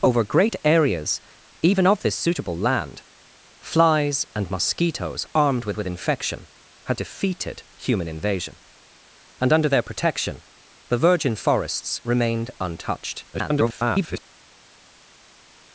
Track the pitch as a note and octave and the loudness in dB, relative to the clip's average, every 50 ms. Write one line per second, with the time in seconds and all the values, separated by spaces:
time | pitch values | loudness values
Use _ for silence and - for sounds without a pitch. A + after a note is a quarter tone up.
0 | - C3+ A#2 A#2+ A2 - - D3+ G3 A3+ - - - D3+ E3 E3 D#3 B2+ F#2 D#2+ | 4 4 4 4 2 4 4 4 4 4 0 0 2 4 4 6 4 2 0 -2
1 | D2+ - - - - - - - - - - - - F3 G3 F#3+ F3+ F#3 G#3 - | -2 -4 -6 -6 -8 -18 -20 -20 -20 -20 -8 2 2 4 4 6 4 4 4 2
2 | - A2 - - - E3+ F3 - G2+ F#2+ E2+ E2+ G2 B2 C3 A2+ E2 C#2+ - - | 0 -2 -2 0 -2 0 0 0 -4 -4 -4 -2 0 0 0 -2 -4 -6 -10 -16
3 | - - - - - - - - - - - - - - - D#3+ E3 D#3+ D#3 D3+ | -20 -20 -20 -20 -20 -20 -20 -20 -20 -20 -20 -20 -16 -2 2 4 4 4 4 2
4 | D3 D3 C#3 - - - - G#2+ G2+ F2 F#2+ F2+ - - - - E3+ E3+ D3+ - | 0 0 -2 -4 -6 -6 -4 -4 -2 -2 -2 -2 -2 -4 0 0 0 0 0 -2
5 | F#2 D#2+ C2+ - - - - D#3 D3 C#3+ C3 A#2+ A#2 G#2+ F#2+ G#2 G2 F2+ F2+ F2 | -6 -6 -6 -6 -8 -2 0 2 2 2 2 0 -2 -2 -4 -2 -2 -4 -4 -2
6 | - - C#3+ - - - - C2 F2+ - - - - - - - - - B2 - | -2 -2 -2 -2 -2 -6 -6 -8 -10 -18 -20 -20 -20 -20 -20 -14 -4 -4 -4 -4
7 | - - - - - F#3+ F3+ - - - - - - - - - - - A#2 F#2+ | -4 -8 -4 -4 -2 -2 -2 -4 -6 -8 -8 -10 -16 -20 -20 -8 -2 -2 0 0
8 | E2+ E2 D#2+ D#2+ E2+ G#2 G2+ F#2 - - - - - - - - - - - - | -2 -4 -6 -4 -2 -2 -2 -2 -4 -8 -14 -18 -20 -20 -20 -20 -20 -20 -20 -20
9 | - - - - - - - - B2+ B2+ D3+ D#3+ D3+ C#3+ C#3 B2 - - - - | -20 -20 -20 -20 -20 -20 -6 -2 2 2 4 4 4 2 2 0 0 -2 -8 -2
10 | - E3 - - - - D2 - - - - - - - - - - - B2 A#2+ | -2 -2 -2 -2 -6 -6 -8 -8 -16 -20 -20 -20 -20 -20 -20 -20 -4 -4 0 2
11 | C#3 F3 F#3 D#3+ - C3 A2 - - D#3 C3+ G#2+ E2+ - - - - - - - | 4 4 4 4 2 -2 -2 0 0 2 2 2 0 -2 -6 -8 -8 -8 -10 -6
12 | - A#2+ A#2+ B2 A#2+ A#2 A#2 A2+ A2+ - - - F#2 F2+ E2+ E2+ - - F#2 - | -2 0 2 2 2 2 0 -2 -4 -6 -6 -6 -4 -4 -4 -6 -4 -4 -4 -4
13 | - - - - - - - E2+ - - D3 C#3+ B2+ A#2 - - A#2+ A#2+ - G3+ | -6 -12 -12 -12 -14 -10 -6 -6 -2 -2 0 0 0 0 0 -2 -2 0 0 0
14 | E3 - - - _ _ - - - - - - - - - - - - - - | 0 -2 -6 -8 _ _ -20 -20 -20 -20 -20 -20 -20 -20 -20 -20 -20 -20 -20 -20
15 | - _ - _ - - - _ - - - - - - | -20 _ -20 _ -20 -20 -20 _ -20 -20 -20 -20 -20 -20